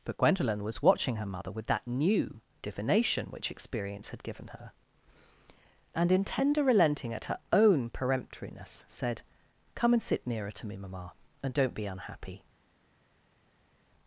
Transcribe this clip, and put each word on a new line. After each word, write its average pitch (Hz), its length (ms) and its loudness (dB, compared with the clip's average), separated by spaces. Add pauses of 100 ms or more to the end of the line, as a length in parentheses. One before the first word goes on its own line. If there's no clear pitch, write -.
But - 140 -6
Gwendolen 127 460 2
was 104 180 -4
watching 143 360 4
her 104 80 -2
mother 95 260 -6
with 107 160 -6
that 113 180 0
new 135 560 0 (200)
divination 110 680 0
which - 240 -8
experience 101 580 -4
had - 140 -10
given - 240 -8
her; - 240 -14 (1200)
and 175 180 2
in 185 120 4
tender 285 400 2
relenting 160 500 4
at - 120 -6
her - 120 -2 (160)
own 180 360 6
peremptoriness, - 960 -4
said, 120 340 -2 (540)
"Come 240 180 4
and 240 80 2
sit - 240 0
nearer 110 260 -4
to - 140 -10
me, 104 100 -6
mamma, 92 380 -10 (300)
and 131 100 -2
don't 135 220 2
be 107 100 -4
unhappy." 92 580 -8 (1600)